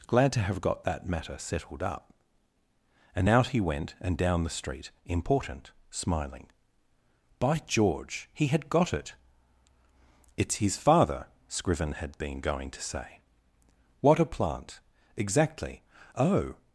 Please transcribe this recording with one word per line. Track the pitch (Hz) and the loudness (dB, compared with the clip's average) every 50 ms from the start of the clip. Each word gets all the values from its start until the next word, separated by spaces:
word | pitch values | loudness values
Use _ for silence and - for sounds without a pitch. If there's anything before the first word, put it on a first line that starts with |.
| - | -2
Glad | - 120 120 135 139 - | 4 4 6 6 6 4
to | 123 | 0
have | 98 90 95 92 | 0 0 -2 0
got | - 90 - - - | 0 0 0 0 0
that | - - - - | -2 -2 -2 -4
matter | 90 87 80 - - 69 | -4 -4 -4 -4 -8 -10
settled | 67 - - - 78 - - 76 73 87 | -10 -8 -6 -6 -6 -6 -8 -8 -6 -6
up," | - 69 - _ _ _ _ _ _ _ _ _ _ _ _ _ _ _ _ _ _ _ _ _ _ - | -6 -6 -8 _ _ _ _ _ _ _ _ _ _ _ _ _ _ _ _ _ _ _ _ _ _ -2
and | 98 92 | 2 4
out | 98 110 123 123 | 6 6 6 4
he | - - 117 | 4 0 0
went, | 98 82 73 71 78 - - _ | 0 0 0 -2 -4 -8 -10 _
and | - 92 87 | -4 -4 0
down | - 90 90 90 85 82 | 0 2 2 2 2 0
the | 80 - | -2 -4
street, | - - - 64 - - - _ _ _ | -8 -8 -8 -10 -10 -12 -18 _ _ _
important, | - 87 85 - - 139 135 - - 67 67 - - _ - _ _ | -4 -4 -2 0 2 0 0 0 -6 -12 -14 -16 -20 _ -20 _ _
smiling. | - - - 98 85 78 73 69 67 - - - _ _ _ _ _ _ _ _ _ _ _ _ _ _ _ _ _ | -12 -6 -2 -2 -2 -2 -4 -6 -10 -16 -20 -20 _ _ _ _ _ _ _ _ _ _ _ _ _ _ _ _ _
By | _ 123 131 160 | _ 0 0 0
George! | 156 - - - 113 107 95 76 - - - - - - _ | -2 -4 -2 2 4 4 4 2 0 -6 -12 -14 -14 -14 _
He | _ - 151 | _ -2 0
had | 131 143 160 - - | 0 0 -2 -2 0
got | - 165 175 - - | 0 0 2 2 -2
it! | 73 - - - _ _ _ _ _ _ _ _ _ _ _ _ _ _ _ _ _ _ _ _ _ _ _ _ | -6 -6 -10 -18 _ _ _ _ _ _ _ _ _ _ _ _ _ _ _ _ _ _ _ _ _ _ _ _
"It's | - 101 - - | -4 -2 -2 0
his | - 107 98 - | 0 0 0 -2
father" | - - 143 160 175 127 76 69 64 - - _ _ _ | 2 4 6 6 6 6 4 0 -6 -8 -14 _ _ _
Scriven | _ - - - 95 87 - 82 76 71 | _ -10 -6 0 0 0 0 0 -2 -2
had | - 82 71 71 _ | -6 -8 -10 -8 _
been | 76 71 69 69 | -8 -8 -6 -4
going | 67 78 71 67 67 67 | -4 -4 -4 -2 -6 -10
to | - - | -10 -10
say. | - - - 69 58 - - _ _ _ _ _ _ _ _ _ _ _ _ _ _ _ _ _ | -10 -8 -8 -8 -10 -10 -18 _ _ _ _ _ _ _ _ _ _ _ _ _ _ _ _ _
What | - 139 156 160 | 6 6 6 6
a | 160 | 4
plant! | - - - 107 82 67 60 - - - - _ _ _ _ _ _ _ | 0 0 -2 -2 -2 -2 -6 -10 -16 -20 -20 _ _ _ _ _ _ _
Exactly! | - 104 101 95 143 160 - - - - 65 64 - _ _ _ - - - - | -4 -4 2 4 4 2 2 0 -8 -10 -10 -10 -14 _ _ _ -20 -20 -14 -2
Oh! | - 131 180 202 120 71 65 - - _ _ | 0 2 2 2 2 0 -2 -8 -12 _ _